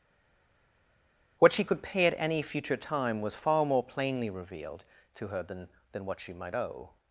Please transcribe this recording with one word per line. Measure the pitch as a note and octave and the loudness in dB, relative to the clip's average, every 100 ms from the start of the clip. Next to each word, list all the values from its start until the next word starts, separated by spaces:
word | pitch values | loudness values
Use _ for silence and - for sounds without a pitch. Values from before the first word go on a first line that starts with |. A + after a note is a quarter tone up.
| _ _ _ _ _ _ _ _ _ _ _ _ _ _ | _ _ _ _ _ _ _ _ _ _ _ _ _ _
What | E3+ | 8
she | - | 8
could | G3+ F#3+ | 0 -2
pay | - G3 | -2 2
at | F3 - | 2 4
any | D#3+ D#3+ | 0 0
future | C#3+ D3 - | -2 -6 -2
time | - - D3 B2 G#2+ | -4 -2 -2 0 0
was | G#2+ | -4
far | - D#3 D#3 D3 | -2 2 2 4
more | C3 | 2
plainly | A#2+ - C3+ C3 A2+ | 0 -4 -2 -2 -4
revealed | F#2+ F2 E2+ D2 D#2+ - - _ | -6 -10 -10 -10 -12 -18 -20 _
to | - G#2 | -12 -6
her | G2 | -6
than | E2+ F#2 F2+ _ _ | -6 -10 -12 _ _
than | G#2 F#2+ | -8 -6
what | F2+ | -8
she | - | -10
might | F2 F2+ | -10 -6
owe. | B2 G2 A#1+ - _ _ | -4 -6 -8 -16 _ _